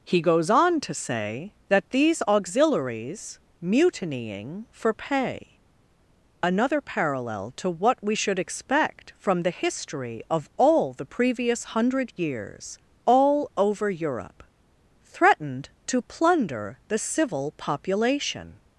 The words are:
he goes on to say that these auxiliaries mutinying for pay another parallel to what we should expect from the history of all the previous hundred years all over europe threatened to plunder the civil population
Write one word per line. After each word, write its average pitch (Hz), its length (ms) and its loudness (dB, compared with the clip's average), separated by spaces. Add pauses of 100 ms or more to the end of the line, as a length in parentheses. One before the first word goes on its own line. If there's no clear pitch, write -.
he 175 180 2
goes 165 280 2
on 320 320 4
to - 120 -8
say 120 580 -6 (180)
that 196 220 2
these 302 340 2
auxiliaries 180 1120 0 (200)
mutinying 165 1120 -2
for 220 220 -2
pay - 680 -6 (840)
another 214 380 2
parallel 127 800 -4
to 185 120 -2
what 190 320 2
we 214 140 -2
should 190 240 -2
expect - 760 -2
from 180 240 0
the 175 80 0
history 131 800 -6
of 160 260 0
all 247 380 4
the 139 120 -8
previous 240 680 -2
hundred 254 400 0
years 123 600 -6 (260)
all 277 540 4
over 202 320 2
europe 147 520 -6 (600)
threatened 147 640 0 (180)
to 247 160 0
plunder 151 840 0
the 214 100 -2
civil 165 600 -2
population 185 1040 -4 (180)